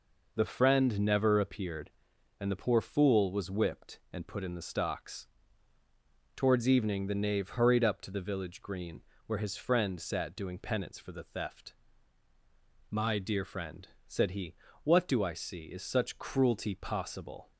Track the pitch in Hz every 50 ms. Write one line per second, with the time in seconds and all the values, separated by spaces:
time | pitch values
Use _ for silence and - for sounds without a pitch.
0 | _ _ _ _ _ _ _ 110 107 - - - 127 131 135 135 135 127 104 101
1 | 104 107 104 104 104 110 104 104 101 - - - 95 87 82 78 78 - _ _
2 | _ _ _ _ _ _ _ _ 101 98 98 - - 123 120 113 - - - 143
3 | 147 139 120 107 101 92 92 101 90 82 95 104 110 90 71 _ - - - -
4 | _ _ - 90 87 - - 101 95 90 87 87 82 - - 104 90 82 78 -
5 | _ - - - - _ _ _ _ _ _ _ _ _ _ _ _ _ _ _
6 | _ _ _ _ _ _ _ - - 131 127 123 113 127 131 127 107 107 101 98
7 | 98 95 101 101 104 104 104 101 95 - - 120 120 123 123 120 113 107 95 _
8 | - - 92 101 87 101 101 95 95 90 - - - - 98 92 90 85 85 -
9 | - _ _ _ _ - 113 98 107 101 - - - - 127 117 107 95 92 85
10 | - - - 92 82 78 92 - 101 92 90 90 - - 113 104 92 - - -
11 | - - 85 85 82 _ _ 90 80 76 - - - - _ _ _ - _ _
12 | _ _ _ _ _ _ _ _ _ _ _ _ _ _ _ - - _ 107 104
13 | 107 113 110 104 95 107 107 98 92 - - 98 85 78 82 87 87 - - _
14 | _ - - - 110 90 90 101 92 80 - _ - - - - - 147 165 175
15 | 180 - 139 113 98 87 80 - - - 95 85 78 - - 92 - - - 127
16 | 120 - - - - - - 135 131 123 117 - - 107 95 - - - 107 98
17 | 90 - - 95 85 - 62 - - _ _